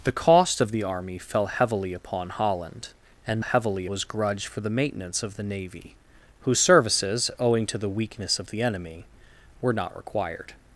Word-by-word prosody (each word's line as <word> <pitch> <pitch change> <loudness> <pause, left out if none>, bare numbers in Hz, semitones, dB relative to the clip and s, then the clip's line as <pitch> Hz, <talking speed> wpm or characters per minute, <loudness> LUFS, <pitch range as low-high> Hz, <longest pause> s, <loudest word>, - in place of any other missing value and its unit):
The 130 - +1
cost 170 +4 +6
of 115 -4 +2
the 110 -2 -2
army 90 -1 -6
fell 100 - -1
heavily 100 -3 -1
upon 90 0 -7
Holland, 90 -3 -3 0.4
and 110 0 -2
heavily 110 -5 0
was 95 +1 -4
grudged 105 -2 -3
for - - -9
the 110 - -4
maintenance 110 -7 -2
of 105 -4 -8
the 105 - -9
navy, 100 -3 -9 0.5
whose 125 -2 +3
services, 115 - +6
owing 115 -3 +3
to 120 - -3
the 105 -2 -4
weakness 110 +2 -2
of - - -11
the 110 +3 -4
enemy, 90 -8 -4 0.6
were - - +1
not - - -5
required. - - -6
105 Hz, 175 wpm, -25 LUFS, 95-115 Hz, 0.6 s, cost